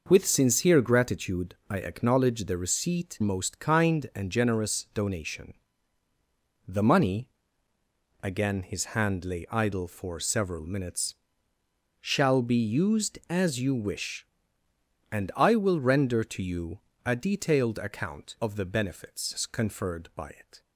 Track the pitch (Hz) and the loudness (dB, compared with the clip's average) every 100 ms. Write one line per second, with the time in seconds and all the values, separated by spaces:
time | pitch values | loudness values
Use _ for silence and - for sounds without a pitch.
0 | - 190 - - 131 117 175 160 113 120 | 8 6 6 2 4 4 6 4 6 4
1 | 123 90 - 90 92 - _ 101 - - | 4 -4 -4 -4 -6 -12 _ -8 -8 -2
2 | 120 131 127 113 92 87 90 - 175 175 | 2 4 2 0 -4 -4 -2 -2 -2 -4
3 | 175 - 104 92 - - - 160 165 160 | -6 -2 -2 0 -4 -6 2 4 4 2
4 | - - 95 107 120 113 107 - - - | -4 -6 -2 2 2 2 0 -4 -4 -4
5 | 101 90 76 - - - _ _ _ _ | -2 -4 -8 -12 -14 -20 _ _ _ _
6 | _ _ _ _ _ _ - 98 107 185 | _ _ _ _ _ _ -6 2 4 6
7 | 110 101 127 _ _ _ _ _ _ _ | 4 0 -6 _ _ _ _ _ _ _
8 | _ _ 101 92 104 98 92 90 - 113 | _ _ -6 -2 0 -2 -4 -8 -4 0
9 | 104 95 90 87 - 113 107 95 87 - | 0 -2 -4 -8 -4 -2 0 -2 -8 -8
10 | 92 82 - 120 95 82 80 101 87 - | -10 -6 -2 -2 -2 -6 -6 -6 -6 -6
11 | - - _ _ _ _ _ _ _ _ | -8 -8 _ _ _ _ _ _ _ _
12 | - - 135 135 120 120 110 123 196 220 | -4 2 4 4 2 0 2 2 2 0
13 | 208 - _ 175 185 123 131 131 101 76 | -2 -10 _ -2 0 0 -2 -2 -2 -4
14 | - - _ _ _ _ _ _ _ _ | -8 -10 _ _ _ _ _ _ _ _
15 | _ 107 95 - 165 226 196 170 123 139 | _ -4 -4 2 4 4 2 2 4 4
16 | 131 117 110 - 92 87 82 92 _ _ | 4 0 -2 -4 -4 -4 -6 -10 _ _
17 | - 123 190 202 - 147 117 107 - - | -4 -2 -2 -2 2 2 2 -2 -10 -8
18 | 92 73 - - 113 104 90 110 98 - | -8 -8 -16 -6 -6 -4 -2 -2 -2 -6
19 | - - - - - - 107 - 95 85 | -16 -8 -8 -6 -8 -2 -4 -2 -6 -6
20 | 85 - 73 - _ - _ | -10 -14 -14 -16 _ -20 _